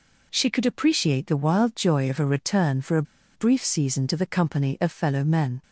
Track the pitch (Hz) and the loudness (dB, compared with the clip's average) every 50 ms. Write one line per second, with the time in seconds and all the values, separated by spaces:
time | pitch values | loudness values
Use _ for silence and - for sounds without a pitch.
0 | _ _ _ _ _ _ - - - 247 - - 208 247 - - - 311 311 - | _ _ _ _ _ _ -6 -2 -2 0 0 0 0 0 -2 0 0 0 0 2
1 | - 160 139 131 - - 160 139 143 156 170 202 233 233 - - - 185 156 139 | 0 0 0 0 0 -2 -2 0 0 0 2 2 2 0 -2 -2 0 2 2 2
2 | 135 131 131 - 151 139 139 139 _ - - 202 175 147 131 131 135 - 165 160 | 0 -2 -2 -2 0 0 0 -2 _ -2 0 2 2 2 0 -2 -2 0 0 -2
3 | 151 _ _ _ _ _ _ _ - 233 262 254 - - - 165 143 135 127 139 | -2 _ _ _ _ _ _ _ 2 2 2 2 0 -4 -2 -2 -2 0 0 -2
4 | 131 127 - 156 185 - - 185 175 151 - 147 139 135 135 - - 165 - - | -2 -2 -2 -4 -4 -2 0 -2 -2 0 0 -2 -2 -2 0 -2 -2 -4 -2 -2
5 | - 147 139 139 139 156 160 160 151 127 123 131 _ _ | -2 -2 0 0 0 2 2 2 0 -2 -4 -8 _ _